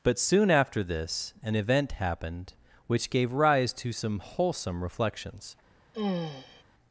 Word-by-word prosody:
But 125 0 +2
soon 195 +3 +5
after 135 -9 +4
this 80 -2 -4
an 110 0 -2
event 130 +6 +2
happened 90 -1 -6 0.3
which 120 0 0
gave 125 -2 +1
rise 135 -4 +4
to 120 - -6
some 105 -2 -4
wholesome 135 - -3
reflections. 90 -1 -5
115 Hz, 120 wpm, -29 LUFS, 90-135 Hz, 0.3 s, soon